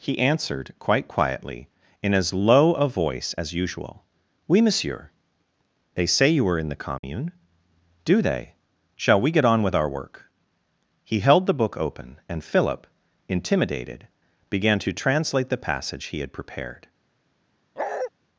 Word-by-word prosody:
He 135 - -3
answered 125 - 0
quite - - +1
quietly - - -3 0.3
in 100 -1 +1
as 95 -1 +1
low 120 - +6
a 145 -3 +1
voice 80 - -3
as 85 -1 -5
usual. 90 0 -6 0.4
"Oui, 180 +6 +6
monsieur." 220 -4 +1 0.8
"They 90 -1 -1
say 135 - +6
you 150 -3 +4
were 90 -2 +1
in 80 -1 -4
the 70 - -9
Commune?" 70 - -7 0.7
"Do - - +4
they? - - -3 0.4
Shall 100 - +4
we 140 - +3
get 155 -4 +3
on 115 -1 +5
with 95 -3 0
our 75 - +2
work?" 70 -1 -10 0.8
He 110 - -2
held 145 - +6
the 140 - 0
book 110 - -1
open 65 +4 -7
and 80 -2 -7
Philip, - - 0 0.4
intimidated, 65 -8 -2 0.4
began 105 +1 +2
to - - -3
translate 135 -2 0
the - - -4
passage - - -4
he - - -7
had - - -9
prepared. - - -11
100 Hz, 145 wpm, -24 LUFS, -, 0.8 s, low